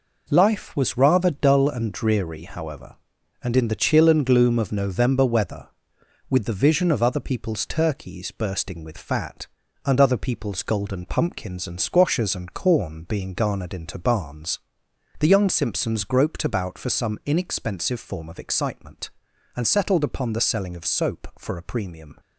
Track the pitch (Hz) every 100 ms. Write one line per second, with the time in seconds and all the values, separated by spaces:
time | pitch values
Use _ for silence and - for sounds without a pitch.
0 | _ _ _ 147 208 214 - - 135 -
1 | 139 180 180 143 139 139 139 123 113 -
2 | 110 107 85 80 85 - 80 73 - -
3 | _ _ _ _ 123 127 117 107 - 151
4 | 165 156 127 123 123 120 104 101 98 90
5 | 123 131 131 117 101 78 - _ _ _
6 | _ _ - 131 107 98 139 160 180 123
7 | 120 135 - 123 - 107 - - 160 135
8 | - 87 - - 104 95 - 85 80 -
9 | - 127 87 - - _ _ _ - 131
10 | 135 123 - 120 104 98 - 107 101 92
11 | 87 - 170 - 98 90 - 87 - 175
12 | 180 - 107 92 90 - 185 156 82 80
13 | 85 104 95 90 107 101 90 92 80 85
14 | 123 117 76 76 76 - _ _ _ _
15 | _ - 156 196 202 - - - 117 110
16 | - 127 156 - - 101 92 - 127 -
17 | 113 107 - 160 180 - 113 95 - 123
18 | - 90 80 85 - - 143 - - -
19 | - _ _ _ _ - 117 202 - 180
20 | 139 - 120 107 - 110 92 87 - -
21 | 160 87 - - - 87 - 120 95 80
22 | 76 - _